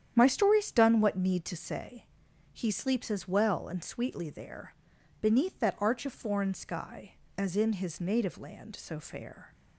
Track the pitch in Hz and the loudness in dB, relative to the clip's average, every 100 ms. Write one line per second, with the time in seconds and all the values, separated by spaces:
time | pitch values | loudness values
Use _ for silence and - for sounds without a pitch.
0 | _ - 254 - 403 427 415 - 226 226 | _ 6 6 6 4 4 4 4 6 6
1 | 214 - 185 180 - 170 - 151 - 247 | 4 2 0 0 -4 -12 -8 -8 -8 -16
2 | _ _ _ _ _ - 226 - 262 254 | _ _ _ _ _ -4 -4 -2 -2 -2
3 | - 202 - 196 220 175 - 180 - - | -2 -6 0 2 2 0 -2 -8 -8 -4
4 | 254 - 160 - - - - _ _ _ | -4 -4 -8 -8 -12 -14 -16 _ _ _
5 | _ _ 214 226 370 - 214 - 208 247 | _ _ 4 4 2 0 -2 2 0 0
6 | 277 - 208 202 196 190 - 170 - - | -4 -6 -4 0 0 -2 -6 -8 -8 -12
7 | 214 _ - - 196 185 220 190 180 - | -16 _ -14 -6 -2 0 0 0 -4 -4
8 | 170 233 196 - 143 - - - - - | -2 0 0 -6 -14 -14 -14 -16 -8 -10
9 | - - - - - _ _ | -8 -12 -12 -16 -20 _ _